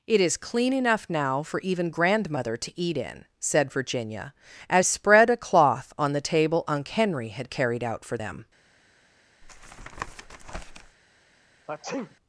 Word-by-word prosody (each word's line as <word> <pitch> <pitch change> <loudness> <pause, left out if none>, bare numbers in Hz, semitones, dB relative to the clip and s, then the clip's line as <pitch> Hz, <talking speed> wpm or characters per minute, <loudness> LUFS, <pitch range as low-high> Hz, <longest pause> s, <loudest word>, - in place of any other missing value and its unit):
"It 220 -1 +4
is 175 -4 +2
clean 245 +2 -1
enough 235 -7 +1
now 140 -4 -2
for - - -6
even 185 -2 -3
grandmother 165 - 0
to - - -8
eat 170 -3 -3
in," 125 - -9
said 145 -5 +1
Virginia, 125 0 -6 0.4
as 180 +2 +5
spread 210 +5 +7
a 240 - +3
cloth 165 - +3
on 145 -1 -1
the 145 - -2
table 160 +1 +1
Unc' 145 -2 -4
Henry 180 - -1
had 125 +2 -11
carried 120 -3 -2
out 115 -3 -6
for 120 - -7
them. 110 -5 -10
155 Hz, 130 wpm, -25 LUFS, 130-185 Hz, 0.4 s, spread